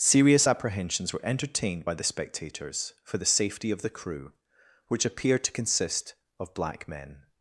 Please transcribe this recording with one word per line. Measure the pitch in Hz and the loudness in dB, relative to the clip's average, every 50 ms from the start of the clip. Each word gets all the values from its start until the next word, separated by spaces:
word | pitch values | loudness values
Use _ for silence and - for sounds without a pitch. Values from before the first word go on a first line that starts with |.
Serious | - - - 139 139 143 143 139 - | 4 6 6 8 8 10 8 8 8
apprehensions | 135 123 - - 117 98 101 92 85 - - 92 85 | 6 4 2 0 -4 -2 -2 -4 -2 -4 -4 -4 -4
were | - - - | -6 -4 -4
entertained | 110 127 127 151 143 - - - 101 87 85 82 | -4 -4 -4 -4 -6 -4 -4 -2 -2 -4 -2 -4
by | 85 85 | -4 -4
the | 76 80 | -2 -4
spectators | - - - 76 - - - 80 76 - - 76 71 69 - - - _ _ _ | -4 -4 -4 -8 -6 -8 -10 -10 -10 -10 -10 -12 -8 -8 -8 -8 -8 _ _ _
for | - - | -6 -6
the | 98 92 | -2 0
safety | - - - 107 101 - - - 110 | 2 2 2 2 0 -2 -4 -4 -4
of | 104 92 | -4 -2
the | - 110 | -4 -8
crew, | - - - 92 80 71 67 73 _ _ _ _ _ _ _ _ _ _ _ _ | -8 -8 -8 -8 -8 -8 -10 -14 _ _ _ _ _ _ _ _ _ _ _ _
which | 117 113 - | -2 -2 -2
appeared | 123 - - - 131 131 127 | -2 -4 0 2 2 2 2
to | - - | 2 -2
consist | - - 113 - - - 92 82 - - - - - _ _ _ _ _ | -4 -4 -4 -2 0 -2 -2 -2 -4 -6 -6 -8 -20 _ _ _ _ _
of | 92 87 _ | -10 -8 _
black | - 85 80 82 - - | -4 -4 -4 -4 -8 -12
men. | - 78 73 69 71 73 71 _ _ _ _ | -12 -12 -12 -12 -16 -18 -20 _ _ _ _